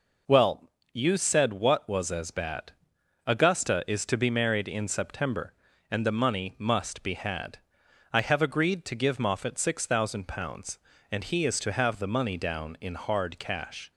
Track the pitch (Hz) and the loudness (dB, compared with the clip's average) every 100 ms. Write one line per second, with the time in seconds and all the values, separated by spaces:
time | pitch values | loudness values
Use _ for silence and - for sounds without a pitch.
0 | _ _ - 135 107 78 - _ _ 117 | _ _ 6 8 8 2 -12 _ _ 0
1 | 143 190 - 156 131 98 117 123 - 95 | 2 2 4 4 4 2 2 2 2 -2
2 | 87 85 82 - 82 78 - _ _ _ | 0 -4 -4 -4 -4 -6 -10 _ _ _
3 | _ _ - 113 165 180 - 92 - 104 | _ _ -4 4 4 4 0 0 0 -4
4 | - 120 123 117 117 107 98 104 104 - | -2 0 2 2 2 0 -2 -4 -4 -4
5 | 95 - 139 98 73 _ _ _ _ 107 | -6 -4 -2 -2 -8 _ _ _ _ 0
6 | 110 110 127 101 92 - 104 113 - - | 0 2 0 0 -6 -4 0 0 0 -8
7 | 98 87 104 90 - - _ _ _ _ | -8 -4 -4 -4 -8 -14 _ _ _ _
8 | _ 117 - 147 151 147 165 190 - 113 | _ 0 4 2 2 2 0 0 -6 -2
9 | 135 123 110 95 123 - - 160 - 117 | 0 2 0 0 -4 -2 -2 -2 0 0
10 | 110 107 92 - 85 53 - - _ _ | 0 -4 -8 -8 -8 -8 -12 -14 _ _
11 | _ 101 - 175 147 - 107 110 120 101 | _ -6 -2 0 0 0 -2 0 0 0
12 | 98 123 117 90 87 80 78 73 92 85 | -2 0 -2 -2 -4 -4 -8 -10 -10 -8
13 | - 104 90 87 - 90 - - - | -2 -2 -2 -6 -8 -6 -8 -14 -16